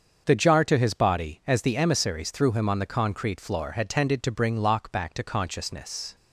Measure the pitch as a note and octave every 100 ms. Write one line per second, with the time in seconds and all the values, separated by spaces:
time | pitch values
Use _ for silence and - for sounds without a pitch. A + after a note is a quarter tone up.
0 | _ _ - B2+ E3+ D#3 D#3 C#3 A#2 -
1 | G#2 E2+ D#2+ - - B2 C#3 A#2 E3+ C3+
2 | A2 D#2 - - C#3 A2+ G#2+ G2 G2 -
3 | A2 F#2+ A2+ F2+ - F2+ D2 - A2 D3
4 | C#3+ C3+ - A2 A2+ A2+ G#2+ A2 - G2+
5 | E2+ - - A2 F2+ - - E2 - -
6 | - - _